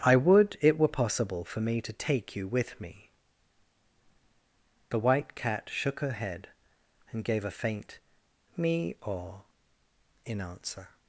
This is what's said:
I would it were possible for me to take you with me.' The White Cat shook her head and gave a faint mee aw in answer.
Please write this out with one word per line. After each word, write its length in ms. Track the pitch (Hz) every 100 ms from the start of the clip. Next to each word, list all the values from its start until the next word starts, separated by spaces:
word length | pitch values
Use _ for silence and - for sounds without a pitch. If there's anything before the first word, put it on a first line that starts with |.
I 120 | 131
would 420 | 131 151 202 202 -
it 180 | 151 156
were 80 | 151
possible 560 | - 113 - 107 90
for 180 | 85 -
me 200 | 113 117
to 120 | -
take 440 | 104 - 135 - 104
you 120 | 95
with 320 | 123 117 -
me.' 300 | 85 92 - _ _ _ _ _ _ _ _ _ _ _ _ _ _ _ _ _ _
The 100 | 117
White 340 | 117 135 - -
Cat 340 | 120 107 -
shook 300 | - 139 139
her 120 | 139
head 360 | 117 104 87 - _ _ _ _ _ _
and 120 | 113
gave 200 | 107 110
a 60 | 98
faint 500 | - 113 107 - - _ _ _ _ _ -
mee 400 | 165 165 170 -
aw 400 | - 92 87 98 - _ _ _ _ _ _ _ -
in 140 | 107
answer. 500 | 90 87 - - 92 _